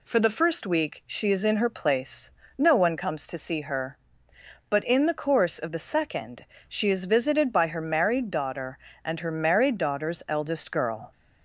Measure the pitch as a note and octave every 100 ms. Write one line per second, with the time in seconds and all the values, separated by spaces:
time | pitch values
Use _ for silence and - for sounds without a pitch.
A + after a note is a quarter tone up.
0 | - A#3 G#3+ - E4+ D#4+ G3+ E3 D#3 -
1 | - - G#3 G3 G#3+ G#3+ A#3+ - D3+ C3
2 | C3+ - - _ - - D#4+ A#3+ F3 D#3+
3 | F#3 D#3 - E3 - D#3+ C#3+ C3+ C3 -
4 | _ _ _ - - - _ G#3 - B3+
5 | D4+ D#4 C#4 C4+ E3+ - E3+ D#3 - D4+
6 | D4+ D3 A2+ B2 - - - - G#3 F#3+
7 | F3+ A3 C4+ D4 C#4 F#3+ E3 D#3+ D#3+ D#3
8 | F#3 B3+ A3+ E3+ C3+ C#3+ C3 - - -
9 | - E3 E3 D#3+ D#3+ E3+ F3+ - D3+ C#3
10 | D#3 F3 - D3+ D3+ D#3+ - D#3+ A#2+ A2
11 | A#2+ _ _ _